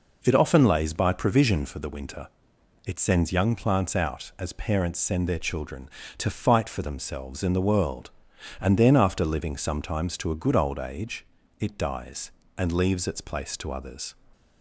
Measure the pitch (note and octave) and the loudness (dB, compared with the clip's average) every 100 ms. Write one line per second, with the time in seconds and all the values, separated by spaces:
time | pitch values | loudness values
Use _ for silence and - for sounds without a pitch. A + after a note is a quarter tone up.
0 | _ _ C3 C#3 D3+ D#3+ B2 D#2+ D#2 D#2+ | _ _ 2 4 6 6 6 4 0 0
1 | F#2 F#2 G2+ A#2 C3 F2 C#2+ - D2 C#2+ | 0 2 2 4 4 2 -2 -6 -8 -8
2 | C#2+ - C2+ _ _ _ _ _ - - | -10 -10 -14 _ _ _ _ _ -10 -4
3 | - F2+ E2 F2+ G#2 A2+ A2+ F#2+ F#2 G2 | 2 2 4 2 0 0 0 0 0 -2
4 | D#2 - - - F2+ - - G2+ F2 - | -2 -4 -16 -10 -10 -6 -2 0 0 -2
5 | - F2+ F2+ E2+ - E2+ D2 C2 C2 - | -2 -2 0 -2 -4 -6 -8 -10 -14 -18
6 | - - - - - A#2 G#2 - D2 C#2 | -18 -6 -6 0 4 4 2 -6 -6 -6
7 | - C#2 C2 C2+ F#2+ F#2 F#2+ G#2 D#2 B1 | -8 -10 -10 -4 0 2 4 2 2 -4
8 | - - _ _ - - F#2+ G2+ A#2 C#3+ | -14 -20 _ _ -18 -4 2 6 8 8
9 | F#2+ - E2 D#2 D#2 D2 - D2+ D#2 D#2 | 4 2 0 0 -4 -4 -4 -4 -4 -2
10 | F2 - E2+ D#2 C3 C#3 C#2+ C#2 C2 C#2 | -2 -4 -4 -2 2 2 2 -2 -8 -8
11 | A2 - _ _ _ _ G#2 - D#2 B1+ | -8 -10 _ _ _ _ -6 -2 -4 -4
12 | A#1+ C#2 - - _ - F2+ E2+ F#2 F#2 | -10 -14 -14 -18 _ -4 0 2 2 2
13 | F2+ - - D2 C#2 - D#2 C2+ C2 B1 | -2 -8 -8 -8 -8 -8 -6 -8 -10 -12
14 | - - _ _ _ _ | -14 -16 _ _ _ _